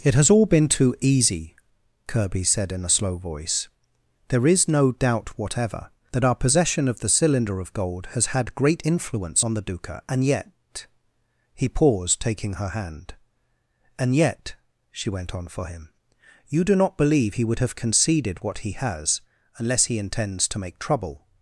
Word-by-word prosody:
"It 140 Hz, -4 st, +3 dB
has 150 Hz, +6 st, +7 dB
all 215 Hz, +1 st, +7 dB
been 160 Hz, -4 st, +5 dB
too 130 Hz, -2 st, +3 dB
easy," 115 Hz, -11 st, +2 dB, 0.5 s
Kirby 95 Hz, -4 st, -3 dB
said 95 Hz, +1 st, +2 dB
in 90 Hz, -1 st, -7 dB
a 90 Hz, +1 st, +5 dB
slow 95 Hz, -3 st, -1 dB
voice. 85 Hz, -2 st, -4 dB, 0.6 s
"There 125 Hz, +2 st, +2 dB
is 180 Hz, +1 st, +6 dB
no 145 Hz, -5 st, +3 dB
doubt 120 Hz, -2 st, -2 dB
whatever 110 Hz, +1 st, -6 dB, 0.2 s
that 125 Hz, -, -1 dB
our 125 Hz, -1 st, +4 dB
possession 145 Hz, +3 st, +2 dB
of 120 Hz, -4 st, -4 dB
the 110 Hz, -4 st, +4 dB
cylinder 125 Hz, -, +2 dB
of 90 Hz, -3 st, -10 dB
gold 90 Hz, 0 st, -6 dB
has 115 Hz, -, +3 dB
had 130 Hz, -2 st, -4 dB
great 150 Hz, +5 st, +1 dB
influence 120 Hz, -, 0 dB
on 115 Hz, -1 st, -2 dB
the 105 Hz, -, -4 dB
Duca, 95 Hz, -1 st, -11 dB
and 130 Hz, 0 st, -2 dB
yet" 135 Hz, -1 st, -4 dB, 0.7 s
He 130 Hz, -, -3 dB
paused, 100 Hz, -, +2 dB
taking 110 Hz, -3 st, -5 dB
her 100 Hz, 0 st, -7 dB
hand. 90 Hz, -9 st, -10 dB, 0.8 s
"And 130 Hz, 0 st, 0 dB
yet," 155 Hz, -1 st, 0 dB, 0.3 s
she -, -, -8 dB
went 90 Hz, -2 st, -7 dB
on 90 Hz, -2 st, -9 dB
for 90 Hz, -, -10 dB
him, 80 Hz, -2 st, -16 dB, 0.6 s
"you 165 Hz, +6 st, 0 dB
do 205 Hz, -, +4 dB
not 190 Hz, 0 st, +1 dB
believe 145 Hz, -, +2 dB
he 115 Hz, +4 st, -2 dB
would 115 Hz, +2 st, -2 dB
have 125 Hz, -2 st, -2 dB
conceded 115 Hz, -, +2 dB
what -, -, -7 dB
he -, -, -7 dB
has, -, -, -2 dB, 0.4 s
unless 120 Hz, +1 st, +3 dB
he 115 Hz, -3 st, -4 dB
intends 100 Hz, -1 st, -2 dB
to 110 Hz, -, -6 dB
make 90 Hz, -4 st, -11 dB
trouble?" 75 Hz, +6 st, -5 dB
115 Hz, 175 wpm, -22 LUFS, 95-135 Hz, 0.8 s, has